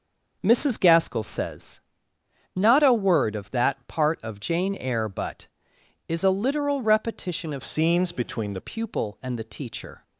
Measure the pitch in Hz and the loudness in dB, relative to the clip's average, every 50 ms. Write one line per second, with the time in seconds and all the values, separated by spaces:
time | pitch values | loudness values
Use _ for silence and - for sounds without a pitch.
0 | _ _ _ _ _ _ _ _ - 190 247 - - 285 226 - - 175 165 165 | _ _ _ _ _ _ _ _ 2 2 2 4 4 -2 0 4 6 6 6 6
1 | - - - 113 104 - - - 95 85 78 - - - - - _ _ _ _ | 4 0 -4 -4 -4 -4 -4 -4 -4 -4 -6 -10 -16 -20 -20 -20 _ _ _ _
2 | _ _ _ _ _ _ _ _ _ _ _ 180 190 220 254 302 302 269 247 220 | _ _ _ _ _ _ _ _ _ _ _ 0 4 4 4 6 6 4 4 4
3 | 190 196 175 147 123 107 101 104 101 - - 120 123 135 139 _ _ - - 165 | 4 4 4 4 4 2 -2 -4 -6 -4 0 2 2 2 0 _ _ -10 -2 0
4 | 151 151 160 _ - 113 107 101 - - 165 170 185 196 196 - - 131 123 113 | 0 0 0 _ -6 -8 -8 -8 -4 -2 -2 0 0 -2 -4 -4 -4 -2 0 0
5 | 110 107 95 107 95 82 - - - _ _ _ _ _ _ _ _ _ _ _ | -2 -2 -2 -4 -6 -6 -6 -12 -20 _ _ _ _ _ _ _ _ _ _ _
6 | _ - 165 165 - 190 190 196 208 262 269 302 285 285 285 277 226 214 214 214 | _ -6 -4 0 2 0 2 2 0 0 0 0 -2 0 -2 0 2 2 2 2
7 | - 233 226 - - 185 170 - - 160 147 135 - - - 156 160 165 170 175 | 2 -4 -8 -4 -6 -6 -6 -4 -6 -6 -6 -6 -6 -4 -2 0 2 2 4 2
8 | 180 170 - - 117 - - 117 107 101 101 95 _ - - 220 226 220 - 147 | 0 0 -2 -4 -4 -4 -2 -4 -4 -2 -4 -6 _ -8 -6 -6 -6 -4 -2 -2
9 | 117 104 101 _ - 127 123 113 110 _ - - 143 117 - - - 78 - - | -2 -2 -6 _ -6 -6 -4 -4 -6 _ -8 -10 -8 -8 -8 -10 -12 -12 -14 -16
10 | _ _ _ | _ _ _